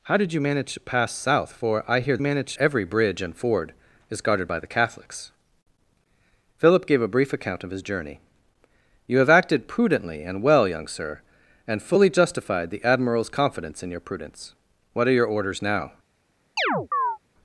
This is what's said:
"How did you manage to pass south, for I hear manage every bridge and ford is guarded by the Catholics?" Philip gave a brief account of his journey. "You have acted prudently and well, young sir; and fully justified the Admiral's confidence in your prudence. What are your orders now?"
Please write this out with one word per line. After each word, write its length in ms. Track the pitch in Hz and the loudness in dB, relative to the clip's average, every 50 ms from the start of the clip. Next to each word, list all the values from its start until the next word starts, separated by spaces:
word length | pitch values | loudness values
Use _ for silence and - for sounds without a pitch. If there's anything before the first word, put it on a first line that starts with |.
| _ | _
"How 120 | - 165 | 0 0
did 160 | 202 208 170 165 | 0 0 0 -2
you 80 | 156 | -2
manage 320 | 143 143 143 143 127 - - | -2 0 -2 -2 -4 -6 -12
to 60 | - | -14
pass 340 | _ - - 123 117 110 - | _ -2 0 0 0 0 -4
south, 400 | - - 127 143 123 85 - - | -6 -2 0 0 0 0 -4 -10
for 300 | - 123 113 107 107 - | -6 -2 -2 -2 -2 0
I 120 | - 117 127 | 0 -2 0
hear 180 | 123 143 131 107 | 0 0 -2 0
manage 320 | 139 143 143 143 131 - - | 0 -2 -2 -2 -4 -6 -2
every 280 | - 135 151 143 117 95 | 0 0 2 2 0 -2
bridge 360 | 85 104 110 113 101 90 82 | 0 0 2 2 2 0 -4
and 140 | 95 82 80 | -8 -8 -8
ford 380 | - - 120 113 90 80 78 - _ _ _ _ _ _ _ | -6 -2 -2 0 -2 -2 -6 -12 _ _ _ _ _ _ _
is 120 | 110 - | -12 -4
guarded 260 | - 117 104 95 90 | 0 0 0 0 0
by 140 | 85 87 82 | -4 -6 -6
the 80 | 78 | -6
Catholics?" 640 | - - 120 120 113 - - - _ - - - - _ _ _ _ _ _ _ _ _ _ _ _ _ _ _ _ _ _ _ _ _ _ _ _ _ | -4 0 0 0 0 -2 -18 -20 _ -18 -18 -18 -18 _ _ _ _ _ _ _ _ _ _ _ _ _ _ _ _ _ _ _ _ _ _ _ _ _
Philip 320 | _ - 165 180 175 180 | _ 6 6 6 6 4
gave 160 | - 147 127 | 2 2 2
a 60 | 117 | 2
brief 260 | 98 101 127 139 139 - | 2 2 0 0 0 -2
account 300 | - - 107 92 - - | -6 -6 -6 -6 -6 -8
of 80 | 90 | -10
his 100 | 92 95 | -10 -10
journey. 400 | 92 - 101 92 78 71 73 - _ _ _ _ _ _ _ _ _ _ _ _ _ _ _ _ _ | -8 -6 -6 -6 -6 -10 -14 -18 _ _ _ _ _ _ _ _ _ _ _ _ _ _ _ _ _
"You 100 | - 120 | 0 2
have 120 | 131 131 135 | 4 6 8
acted 380 | 160 185 175 - 160 123 - | 6 6 6 4 -2 -2 -2
prudently 540 | - - - 240 214 151 101 90 85 80 76 | -4 0 0 2 2 2 0 -2 -6 -10 -10
and 220 | 76 87 92 98 107 | -8 -8 -6 0 4
well, 240 | 143 156 139 107 | 4 6 6 4
young 180 | 92 85 78 78 | 2 -2 -6 -8
sir; 360 | - - - 82 76 76 - _ _ _ _ _ _ _ _ _ | -12 -10 -10 -8 -10 -10 -12 _ _ _ _ _ _ _ _ _
and 160 | - 110 104 | -6 -6 -6
fully 280 | - - 175 190 202 185 | -2 2 4 6 6 6
justified 600 | - 180 175 - - 127 - - 101 90 85 82 | 6 4 2 2 0 -8 -4 -2 -4 -4 -2 -6
the 140 | 98 98 - | -8 -2 2
Admiral's 460 | 120 127 123 127 120 117 117 110 - | 2 2 2 2 0 0 0 -2 -2
confidence 520 | - - 143 135 - - 82 78 76 - | -2 0 0 0 -2 -6 -10 -10 -10 -10
in 80 | - 90 | -10 -10
your 100 | 87 85 | -10 -10
prudence. 540 | _ - 95 85 78 - _ - - - _ _ _ _ _ _ _ _ _ | _ -8 -10 -10 -10 -14 _ -18 -20 -20 _ _ _ _ _ _ _ _ _
What 140 | 120 120 | 0 2
are 100 | 123 131 | 4 4
your 80 | 123 120 | 4 2
orders 340 | 107 107 107 98 98 92 - | 2 0 -2 -2 -4 -4 -4
now?" 340 | 104 104 104 95 71 - - _ _ _ _ _ _ _ _ _ _ _ _ 855 587 403 349 - 339 - - 1077 - 494 880 740 _ _ _ _ | -2 -2 -2 -2 -4 -6 -14 _ _ _ _ _ _ _ _ _ _ _ _ -4 -4 -2 -2 -4 -4 -4 -4 -4 -2 -4 -6 -8 _ _ _ _